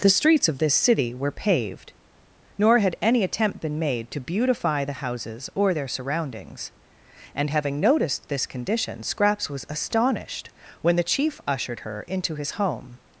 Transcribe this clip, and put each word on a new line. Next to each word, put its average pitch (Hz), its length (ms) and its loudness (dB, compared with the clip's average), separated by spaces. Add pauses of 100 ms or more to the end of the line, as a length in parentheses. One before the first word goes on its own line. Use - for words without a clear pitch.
The 196 80 6
streets 311 380 4
of 135 120 -2
this 156 160 2
city 135 400 2
were 139 160 -2
paved 123 600 -2 (680)
nor 220 160 8
had 202 240 4
any 233 220 4
attempt 202 360 0
been 151 200 -2
made 127 320 -2
to - 80 -4
beautify 170 640 0
the 139 80 -6
houses 123 640 -6
or 196 180 2
their 147 140 -2
surroundings, 131 840 -6 (640)
and 143 160 -2
having 143 300 0
noticed 214 500 2
this 139 160 -2
condition 123 560 -4
Scraps - 480 -2
was 139 180 -6
astonished 220 840 -2 (320)
when 170 120 4
the 170 80 2
Chief - 440 0
ushered 127 320 -2
her 107 240 -6
into 180 320 -2
his 147 160 -4
home. 120 480 -2 (200)